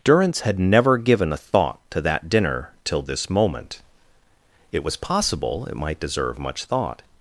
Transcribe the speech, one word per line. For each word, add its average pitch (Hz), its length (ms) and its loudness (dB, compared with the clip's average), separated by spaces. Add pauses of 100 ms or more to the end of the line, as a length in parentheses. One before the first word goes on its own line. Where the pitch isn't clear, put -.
Durrance 175 380 4
had 95 180 -2
never 117 380 6
given 113 340 2
a 76 60 -2
thought 85 420 0 (120)
to 82 100 -2
that 78 280 -2
dinner 76 420 0 (120)
till 73 180 -2
this 67 300 -8
moment. 92 500 -2 (920)
It 76 120 -2
was 82 120 -4
possible 120 720 -4
it - 100 -10
might 76 240 -6
deserve 71 400 -4
much 67 240 -8
thought. 117 420 -6 (180)